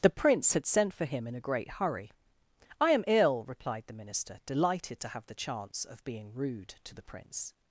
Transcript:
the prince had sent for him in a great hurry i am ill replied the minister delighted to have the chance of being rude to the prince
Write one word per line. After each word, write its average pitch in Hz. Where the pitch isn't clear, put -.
the 196
prince 247
had 156
sent 208
for -
him 120
in 120
a 123
great 127
hurry 117
i 320
am 262
ill 165
replied 117
the -
minister 104
delighted 170
to 117
have 113
the -
chance 107
of -
being 107
rude 120
to -
the -
prince -